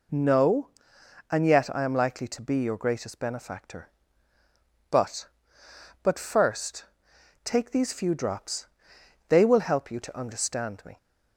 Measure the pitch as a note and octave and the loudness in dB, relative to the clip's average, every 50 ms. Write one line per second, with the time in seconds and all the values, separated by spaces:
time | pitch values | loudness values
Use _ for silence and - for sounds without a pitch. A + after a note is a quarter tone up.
0 | _ _ D3+ C#3+ C#3+ C#3 C3+ C3 C3+ D#3 G#3+ C#4+ C#4+ _ _ _ _ _ _ _ | _ _ -4 0 2 4 4 6 6 4 4 0 -2 _ _ _ _ _ _ _
1 | - - - - _ _ D#3+ D#3 D#3+ D#3+ D3+ C#3 C3 - - C#3 C#3 C3 C3 C3 | -20 -20 -20 -20 _ _ -2 0 4 6 6 4 4 0 -6 -4 -4 -2 0 0
2 | B2+ C3 - - C3 A2+ - - A2+ - C#3 C3+ B2 A2+ A2 G2+ - A#2+ A#2+ A#2 | 0 0 -2 -6 -10 -10 -10 -12 -6 -2 -2 -2 0 -2 -4 -2 -2 -2 -2 -2
3 | - A2 - _ C3 A#2 A#2+ A#2 - - F#2+ F#2+ _ - - F2 D#2+ _ _ _ | -6 -16 -10 _ -6 -6 -6 -8 -10 -12 -12 -12 _ -16 -18 -18 -18 _ _ _
4 | _ _ _ _ _ _ _ _ _ _ _ _ _ _ _ _ _ _ - C3 | _ _ _ _ _ _ _ _ _ _ _ _ _ _ _ _ _ _ 2 2
5 | F#2+ - - - - _ _ _ _ _ _ _ - - - - - - _ _ | 2 2 -4 -14 -14 _ _ _ _ _ _ _ -20 -20 -20 -20 -20 -20 _ _
6 | _ F#3+ F3+ - - - - A3+ F#3 A#2+ G#2 - - - - - - _ _ _ | _ -2 -2 -2 -8 0 2 4 4 4 2 -4 -10 -10 -12 -14 -20 _ _ _
7 | _ _ _ _ _ _ _ _ _ - - A#3+ A#3 - - B3+ B3+ - - - | _ _ _ _ _ _ _ _ _ -2 0 0 0 0 -2 -2 -2 -2 -4 -4
8 | F#3+ F3 E3+ C3+ B2+ G#2 F#2+ G#2 _ - - - - _ _ _ _ _ - - | -2 -2 -2 -2 -2 -4 -4 -6 _ -10 -10 -10 -10 _ _ _ _ _ -20 -20
9 | - _ _ _ _ _ D3+ E3+ G#3 A3+ B3 A3+ E3+ - D#3 C#3 _ - A#2 A#2+ | -20 _ _ _ _ _ 6 6 6 6 4 2 4 0 -2 -2 _ -6 -10 -10
10 | - - - - B2+ A#2 A2+ - - - - B2 A#2 A2 G2+ - - - - _ | -10 -10 -10 -10 -10 -10 -6 -6 -6 -4 -4 -6 -6 -6 -10 -12 -18 -20 -20 _
11 | _ _ _ _ _ _ _ | _ _ _ _ _ _ _